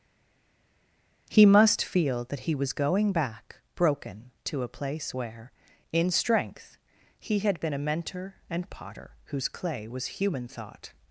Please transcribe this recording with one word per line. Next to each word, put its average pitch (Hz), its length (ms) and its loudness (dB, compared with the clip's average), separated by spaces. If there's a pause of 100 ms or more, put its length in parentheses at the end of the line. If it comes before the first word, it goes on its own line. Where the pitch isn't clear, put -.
(1300)
He 214 140 10
must 202 400 8
feel 131 400 0
that - 160 -6
he 156 140 -2
was 135 180 -2
going 190 400 0
back, 131 440 -4 (180)
broken, 127 560 -2 (140)
to 135 180 -4
a 120 60 -4
place 147 460 -6
where, 113 400 -8 (380)
in 170 200 2
strength, - 640 -2 (420)
he 208 220 -2
had 190 180 0
been 156 140 -2
a 139 60 -2
mentor 170 580 -6 (120)
and 175 220 -4
potter - 460 -14 (100)
whose 139 220 -4
clay 120 400 -6
was 127 180 -8
human 156 400 -2
thought. 104 460 -12 (180)